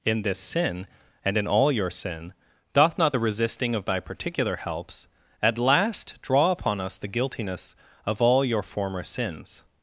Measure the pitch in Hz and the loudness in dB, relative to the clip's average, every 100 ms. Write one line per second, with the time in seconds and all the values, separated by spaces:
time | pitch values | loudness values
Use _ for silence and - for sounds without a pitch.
0 | 113 110 101 92 - 165 156 90 95 _ | 0 0 0 -2 -2 -2 -2 -4 -10 _
1 | _ _ 98 104 101 104 143 123 92 - | _ _ -2 0 2 2 4 2 0 -2
2 | 98 82 85 - _ _ _ 143 165 - | -4 -8 -12 -16 _ _ _ 2 2 4
3 | 156 123 113 104 117 - 120 113 95 95 | 0 2 0 0 -2 0 -2 -2 -2 -4
4 | - - 175 170 110 90 - 80 - - | -4 -8 -6 -2 -2 -2 -4 -6 -8 -14
5 | - _ _ _ 110 110 123 147 214 208 | -16 _ _ _ 0 2 4 4 2 -2
6 | - - - 117 170 180 123 104 95 - | -6 -10 2 4 4 2 -2 -2 -4 -6
7 | 101 117 131 - 101 92 - - _ _ | -4 -2 -2 -2 -4 -4 -8 -16 _ _
8 | - 107 120 127 135 110 - - 98 95 | -4 4 6 6 4 0 -2 -4 -2 -4
9 | 87 - 113 80 85 - _ _ | -4 -4 -4 -6 -10 -12 _ _